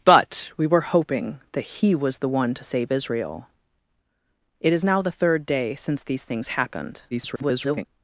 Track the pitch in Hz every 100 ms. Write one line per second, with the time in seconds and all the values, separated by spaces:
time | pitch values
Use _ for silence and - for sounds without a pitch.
0 | - 160 - - - - 156 170 - 175
1 | 156 131 110 143 _ 143 - - 208 160
2 | 139 - 135 131 120 127 - 127 120 135
3 | - 117 85 80 127 _ _ _ _ _
4 | _ _ _ _ _ _ 160 165 190 190
5 | 185 - 170 160 147 139 117 135 - 147
6 | - 131 - 117 120 - 127 - 71 -
7 | _ 120 - 127 143 127 139 147 - _